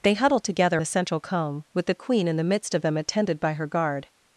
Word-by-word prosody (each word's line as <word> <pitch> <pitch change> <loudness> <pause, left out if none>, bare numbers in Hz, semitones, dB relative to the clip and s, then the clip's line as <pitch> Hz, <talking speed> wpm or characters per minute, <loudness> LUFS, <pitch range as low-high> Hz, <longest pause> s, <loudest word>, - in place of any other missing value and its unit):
They 205 0 +6
huddle 270 +3 +4
together 180 -6 +2
the 160 - -1
central 180 -2 0
comb, 155 -3 -4
with 180 -1 -2
the 190 - +2
queen 215 -5 +1
in 160 - -1
the 160 - 0
midst 195 +4 0
of 175 - 0
them, 160 -1 +1
attended 165 +2 0
by 160 -1 0
her 155 0 -5
guard. 150 -3 -2
170 Hz, 245 wpm, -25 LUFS, 155-200 Hz, -, They